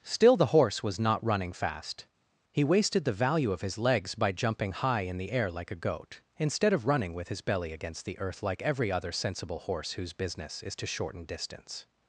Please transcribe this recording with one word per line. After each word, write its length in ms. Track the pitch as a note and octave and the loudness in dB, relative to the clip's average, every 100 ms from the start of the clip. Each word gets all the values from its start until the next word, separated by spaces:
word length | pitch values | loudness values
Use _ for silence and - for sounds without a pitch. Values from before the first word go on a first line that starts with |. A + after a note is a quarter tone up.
Still 320 | - - A3+ | -8 8 8
the 160 | A#3+ C#3 | 8 6
horse 300 | D#3 A#2 - | 6 6 2
was 180 | A2 F#2+ | -4 2
not 240 | A2 G#2+ | 2 4
running 300 | A2+ G2+ F2 | 2 0 0
fast. 540 | - F#2 D#2 - - - _ _ _ _ | -2 -4 -4 -10 -14 -16 _ _ _ _
He 100 | - | 0
wasted 400 | C#3+ F#3+ G3+ G3 | 4 4 4 0
the 80 | C3+ | 0
value 400 | F#2+ B2+ D#3+ A#2+ | 2 2 2 2
of 100 | F2+ | 0
his 160 | G2 G#2+ | -4 0
legs 380 | A#2+ A#2+ F#2 - | 2 2 0 0
by 160 | G#2 | 0
jumping 400 | F#2 A2+ A2+ G2+ | 2 -2 0 -4
high 300 | F2+ C3+ A#2 | -2 0 0
in 160 | F#2 F#2 | -2 -4
the 140 | F#2+ | -4
air 200 | B2 G2 | -2 -2
like 200 | E2+ F2 | -4 -8
a 40 | F2 | -6
goat, 460 | G2+ D#2+ - - _ _ | -4 -4 -8 -20 _ _
instead 360 | D3+ - G#3+ | -4 2 2
of 120 | F3+ A2 | 2 2
running 280 | C#3+ F#2 | 0 0
with 140 | E2+ F2 | -4 -6
his 140 | G2+ | -4
belly 320 | - G2 E2 | -2 -2 -2
against 320 | D#2+ F2 E2 | -6 -8 -8
the 140 | - F2+ | -10 -6
earth 220 | F#2+ - | -6 -4
like 200 | G2 F#2 | -4 -2
every 300 | B2+ C3+ A2 | -2 0 0
other 200 | F2+ F2 | 0 -2
sensible 480 | - A2 F#2 E2 E2 | -4 -4 -4 -6 -6
horse 340 | - E2+ - | -4 -4 -4
whose 180 | - F2 | -8 -8
business 500 | - F#2 - D#2 - | -4 -6 -6 -10 -10
is 140 | G2 - | -10 -8
to 100 | - | -6
shorten 380 | - F2+ F2 | -4 -6 -6
distance. 640 | E2 - - - - - - _ | -10 -8 -8 -10 -12 -16 -16 _